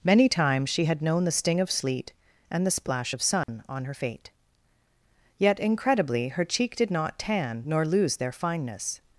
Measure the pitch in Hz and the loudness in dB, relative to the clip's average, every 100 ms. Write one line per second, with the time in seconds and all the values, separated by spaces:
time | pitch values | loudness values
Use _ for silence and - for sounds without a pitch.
0 | 180 214 262 - 147 135 135 - 160 156 | 6 6 6 4 2 2 0 0 0 2
1 | 160 170 180 - 175 170 185 - 135 127 | 2 2 2 0 0 0 0 0 -2 -4
2 | - _ _ _ _ 170 185 - - 127 | -8 _ _ _ _ 0 0 0 -2 -4
3 | 123 127 - 190 139 113 - 135 131 139 | -4 -4 0 0 -2 -8 -10 -8 -8 -4
4 | 127 110 - _ _ _ _ _ _ _ | -6 -6 -18 _ _ _ _ _ _ _
5 | _ _ _ _ 202 202 214 220 262 254 | _ _ _ _ 2 2 0 0 2 2
6 | 147 120 123 175 175 - 240 - 226 170 | 2 0 -2 -4 -2 -2 -2 -2 -2 0
7 | 156 - - 208 131 113 131 156 156 190 | -4 -6 -4 -2 -2 -6 -2 -2 2 2
8 | 170 - 127 - 170 170 127 101 - - | 0 -2 -6 -4 -4 -4 -6 -8 -10 -10
9 | _ | _